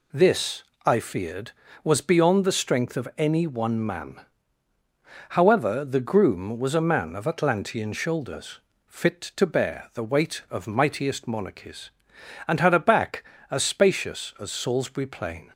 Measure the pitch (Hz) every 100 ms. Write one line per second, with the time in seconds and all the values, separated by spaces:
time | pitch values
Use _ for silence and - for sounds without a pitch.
0 | _ 139 180 - - - _ _ - 120
1 | - 113 85 90 120 _ _ - 160 147
2 | - 170 165 196 190 - - 135 123 139
3 | 123 - 151 160 170 120 113 113 110 87
4 | 69 - _ _ _ _ _ _ _ _
5 | _ - - - 180 214 110 120 147 131
6 | 120 196 180 87 95 117 131 160 165 151
7 | 80 92 127 - 147 107 90 117 107 101
8 | 165 165 110 78 - - _ _ _ -
9 | 165 - - - 185 147 92 78 - -
10 | 113 143 160 - - 113 110 107 147 -
11 | 139 - - 110 92 - - - - _
12 | _ - - - - 165 175 175 - 208
13 | - - - - - 139 - - 196 -
14 | 95 - - - 101 - 135 123 127 -
15 | 135 - 87 82 71